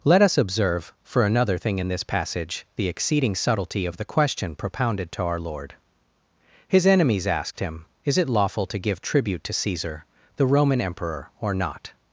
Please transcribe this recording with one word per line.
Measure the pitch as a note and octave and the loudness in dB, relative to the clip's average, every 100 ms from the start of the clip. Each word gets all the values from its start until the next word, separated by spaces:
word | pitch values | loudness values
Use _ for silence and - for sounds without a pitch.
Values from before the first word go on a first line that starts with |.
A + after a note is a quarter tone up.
Let | C#3+ F#3 | 4 6
us | G3+ - | 6 4
observe, | G2 G#2+ G2 E2+ - _ | 0 2 2 0 -4 _
for | _ B2+ | _ 2
another | G2+ A#2 A2+ F2+ | 4 2 2 0
thing | A2 F#2+ | 0 -2
in | F#2 | -2
this | F2+ | -4
passage, | - G2 E2+ F2+ E2 - - - | -2 -2 -2 -6 -6 -10 -10 -4
the | F#2 | -4
exceeding | - - D3 B2+ | -2 -2 0 0
subtlety | F#2 - G#2+ F#2 G#2 | 0 0 0 -2 -2
of | F2+ - | -4 -4
the | |
question | G#2+ - D3 - F2+ | -2 2 0 0 -6
propounded | D#2 G2+ - B2 G2+ F2 | -4 -8 -2 -2 0 -6
to | - | -4
our | F2 E2+ | -2 -2
Lord. | E2+ D2+ C#2+ - _ _ _ _ _ _ _ _ _ | -4 -8 -12 -16 _ _ _ _ _ _ _ _ _
His | F#3+ F3+ | 4 6
enemies | F#3+ D3+ G2+ F#2 | 4 4 2 0
asked | D#2+ D2+ - | -2 -4 -6
him," | F2 D#2+ - _ | -6 -6 -14 _
Is | - C#3+ | -2 0
it | C#3 | 2
lawful | A2 G2 - F#2+ | 2 2 0 -4
to | G#2 | -2
give | G2+ F#2 | -2 -4
tribute | - D3 A2+ F2+ | 0 0 0 -4
to | - | -4
Caesar, | - G#2+ F2+ E2+ D#2 _ _ _ - | -4 -2 -2 -4 -8 _ _ _ -2
the | C3 | 2
Roman | C#3 C#3+ B2+ | 4 4 2
emperor, | F#2+ - E2+ D2+ C#2 _ | -2 -4 -6 -6 -10 _
or | G#2+ | -2
not | F#2+ E2+ - - _ _ | 0 -2 -6 -16 _ _